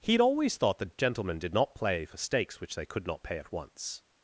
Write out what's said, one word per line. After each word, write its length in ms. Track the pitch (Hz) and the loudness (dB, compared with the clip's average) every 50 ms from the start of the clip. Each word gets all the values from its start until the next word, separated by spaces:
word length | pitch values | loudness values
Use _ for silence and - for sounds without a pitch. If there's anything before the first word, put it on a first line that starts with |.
He 120 | - 208 226 | 2 4 4
had 80 | 233 | 6
always 360 | 240 254 285 302 302 254 - | 6 6 4 4 0 0 2
thought 220 | - 123 104 95 - | 2 2 2 2 0
that 180 | - 87 _ | -6 -8 _
gentlemen 400 | - 131 123 120 - 101 92 82 | 0 0 0 0 0 -2 -2 -2
did 160 | 80 85 87 85 | -2 -4 0 2
not 220 | 110 139 - - | 2 2 2 0
play 320 | - 113 101 92 85 78 | -2 0 0 0 0 -2
for 100 | - - | -8 -8
stakes 440 | - - - - 123 101 - - - | -10 -4 -2 0 0 0 -2 -6 -12
which 140 | 92 - - | -10 -8 -8
they 120 | - 80 | -8 -8
could 200 | _ - 113 87 | _ -6 -6 -4
not 160 | 87 80 - | -4 -8 -6
pay 160 | - - 90 78 | -6 -8 -8 -8
at 140 | 71 - | -8 -6
once. 500 | - 82 71 - _ - - - - - _ _ _ _ | -8 -8 -8 -8 _ -12 -10 -10 -10 -12 _ _ _ _